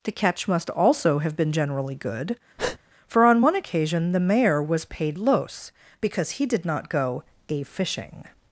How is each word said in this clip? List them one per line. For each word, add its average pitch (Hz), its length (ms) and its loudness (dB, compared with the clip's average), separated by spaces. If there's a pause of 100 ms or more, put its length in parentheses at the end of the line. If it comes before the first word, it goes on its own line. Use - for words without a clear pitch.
The - 80 -4
catch - 360 -2
must 170 240 0
also 175 480 2
have 151 160 -4
been 156 160 0
generally 139 440 -2
good, 127 420 -6 (720)
for 233 180 6
on 233 180 6
one 302 140 4
occasion 170 580 0
the 185 60 2
Mayor 185 420 2
was 160 240 -2
paid 156 340 -4
los." 190 580 -2 (280)
because 190 300 -2
he 277 160 -2
did 202 180 -2
not 160 240 -4
go 131 340 -2 (280)
a 143 140 -2
fishing." - 600 -8 (260)